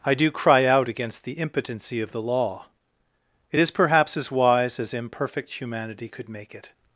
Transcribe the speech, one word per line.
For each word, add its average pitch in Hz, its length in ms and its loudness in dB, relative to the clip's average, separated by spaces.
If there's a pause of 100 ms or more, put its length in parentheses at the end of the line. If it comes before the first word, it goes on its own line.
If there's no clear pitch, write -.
I 139 100 2
do 151 180 2
cry 135 340 4
out 127 240 4
against 117 340 -8
the 143 160 -10
impotency 123 640 -6
of 107 120 -6
the 113 80 -6
law; 117 460 -4 (840)
it 143 80 2
is 160 140 4
perhaps 156 460 4
as 139 140 -6
wise 123 480 2
as 113 140 -6
imperfect 127 680 -8
humanity 113 480 -10
could 110 200 -14
make 104 240 -16
it. - 180 -20 (240)